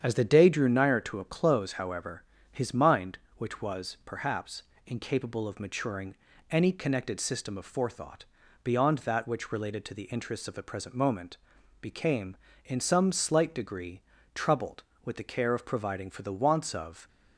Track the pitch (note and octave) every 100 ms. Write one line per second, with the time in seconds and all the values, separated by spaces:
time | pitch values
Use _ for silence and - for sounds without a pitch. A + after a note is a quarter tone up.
0 | B2 A#2 A2+ D3+ F3 D3+ C3 B2 C#3 A#2+
1 | - G#2 F#2 - E3+ B2+ F#2+ - F#2 F2+
2 | F2 E2+ _ _ _ - B2 B2 D#3 B2+
3 | F#2 - _ _ A2+ - G#2 F#2 F#2 -
4 | - F#2+ C#3+ G2+ - - _ _ - A#2+
5 | - C3+ A#2+ A2+ G#2+ F#2+ G2 - A#2 G2
6 | G2 - _ - _ D#3+ F3+ F#3 C#3+ C3
7 | B2 G#2 - B2 - G2 - - A#2+ -
8 | C#2 - - _ _ _ - A#2+ C#3 D3+
9 | - A2+ A2+ A2+ - A2 G#2 G#2 - G2+
10 | G2 A#2 - A2+ - G2+ - G#2+ - B2
11 | C#3 G2+ F2 - _ _ _ _ A2 -
12 | E3 C3 F#2 F#2 _ _ - B2+ - F3
13 | F#3+ F3+ - D#3 D#3+ D3+ G#2 F#2+ F2 F#2
14 | _ _ _ - - C#3+ G2 - _ _
15 | - A2+ - - A#2+ A#2+ - B2 G2+ F#2+
16 | F#2+ - G#2 F#2+ C#3 D#3+ D3+ - E2 E2
17 | - _ _